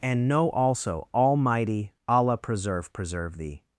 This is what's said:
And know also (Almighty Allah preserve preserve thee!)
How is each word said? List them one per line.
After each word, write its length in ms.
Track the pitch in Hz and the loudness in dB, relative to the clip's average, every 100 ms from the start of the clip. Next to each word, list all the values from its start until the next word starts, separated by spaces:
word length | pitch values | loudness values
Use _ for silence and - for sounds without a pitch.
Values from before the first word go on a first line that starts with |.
And 260 | 131 123 123 | 0 2 2
know 220 | 147 165 | 2 2
also 580 | - 131 127 107 82 - | 2 2 0 -2 -6 -2
(Almighty 800 | 120 131 143 131 117 110 104 104 _ - | 2 4 4 2 2 0 -2 -4 _ 0
Allah 300 | 123 123 117 | 2 4 0
preserve 560 | - 107 98 90 85 | -2 -4 -2 -4 -6
preserve 440 | - 87 87 85 82 | -8 -6 -6 -6 -8
thee!) 260 | 76 73 _ | -10 -10 _